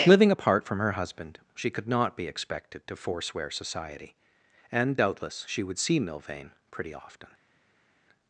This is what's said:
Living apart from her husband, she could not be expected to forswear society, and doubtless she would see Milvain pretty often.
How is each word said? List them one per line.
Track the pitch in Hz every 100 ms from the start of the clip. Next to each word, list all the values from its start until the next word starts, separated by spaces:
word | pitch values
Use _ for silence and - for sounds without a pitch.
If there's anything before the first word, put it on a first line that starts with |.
| 175
Living | 190 208
apart | - - 101 -
from | 98
her | 107
husband, | 98 87 - 80 - _
she | - 123
could | - 110
not | 123 117 -
be | 82
expected | - - 78 _ - -
to | 90
forswear | - 87 - 85 73
society, | - - 87 80 73 76 _ _ _ _ _ _
and | 120 127
doubtless | 135 101 - 80 - -
she | -
would | 95 92
see | - 165
Milvain | 95 73 - 71 69 _ _
pretty | - 82
often. | 71 - - - _ _ _ _ _ _ _ _ _